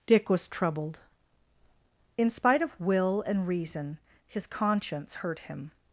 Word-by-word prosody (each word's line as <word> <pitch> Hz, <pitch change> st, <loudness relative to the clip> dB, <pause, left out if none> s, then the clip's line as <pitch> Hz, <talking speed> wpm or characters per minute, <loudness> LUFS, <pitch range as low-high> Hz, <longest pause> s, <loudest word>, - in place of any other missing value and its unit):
Dick 220 Hz, -3 st, +6 dB
was 185 Hz, -2 st, +3 dB
troubled. 160 Hz, -3 st, -2 dB, 1.2 s
In 230 Hz, 0 st, +4 dB
spite 255 Hz, +6 st, +5 dB
of 310 Hz, -11 st, -4 dB
will 190 Hz, +2 st, +2 dB
and 195 Hz, -2 st, 0 dB
reason, 160 Hz, -4 st, -4 dB, 0.3 s
his 210 Hz, -, -3 dB
conscience 205 Hz, -8 st, -1 dB
hurt 165 Hz, -4 st, -5 dB
him. 140 Hz, +3 st, -12 dB
185 Hz, 130 wpm, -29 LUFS, 160-210 Hz, 1.2 s, Dick